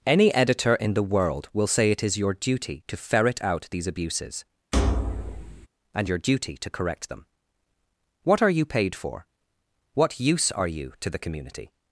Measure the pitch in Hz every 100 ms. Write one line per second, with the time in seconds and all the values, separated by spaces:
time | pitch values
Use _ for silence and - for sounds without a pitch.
0 | - 170 214 127 123 123 117 117 107 104
1 | 98 98 90 69 - 104 104 - 107 104
2 | 107 104 98 95 - 127 - 73 - -
3 | - 113 117 120 98 85 - 90 87 85
4 | 82 - - - - _ _ - - -
5 | - - - - - - - _ _ 104
6 | 95 90 - 131 - 69 - - 87 80
7 | - - - _ _ _ _ _ _ _
8 | _ _ 165 202 214 160 151 123 95 -
9 | 73 - - _ _ _ _ _ _ -
10 | 156 - 131 170 - - 90 80 65 -
11 | 98 - 85 78 78 - 52 _ _